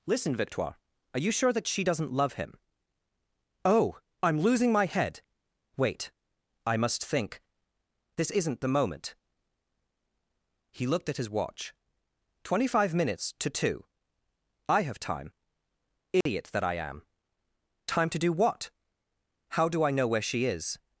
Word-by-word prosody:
Listen, - - +1
Victoire, - - -4 0.4
are 125 - -1
you 195 - +1
sure 250 +3 +4
that 225 - -2
she 195 - +1
doesn't 160 -6 0
love 140 -1 +1
him?... - - -8 1.1
Oh, 210 +5 +4 0.3
I'm 165 -4 +4
losing 240 +6 +5
my 205 -2 +5
head!... 175 - -2 0.6
Wait!... - - -1 0.5
I 115 0 +2
must 120 0 +1
think... - - -2 0.7
this 165 -1 0
isn't 165 - 0
the 130 - -1
moment...." 130 - 0 1.6
He 125 - -4
looked 170 +3 0
at 150 - -3
his 125 -5 -4
watch: 105 0 -4 0.7
"Twenty 260 - +2
five 210 -8 +3
minutes 170 -4 0
to - - 0
two.... - - -1 0.8
I - - +5
have - - -7
time.... - - -6 0.8
Idiot - - +1
that 100 - 0
I 90 -1 0
am! 75 -3 -7 0.8
Time 165 -1 +2
to 165 - -2
do 175 +1 +3
what? 210 +8 +1 0.8
How 165 -3 +2
do 165 -2 +1
I 150 - +4
know 135 -2 +2
where 115 -1 +1
she 120 +4 0
is?" 85 -11 -2
160 Hz, 145 wpm, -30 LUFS, 120-190 Hz, 1.6 s, losing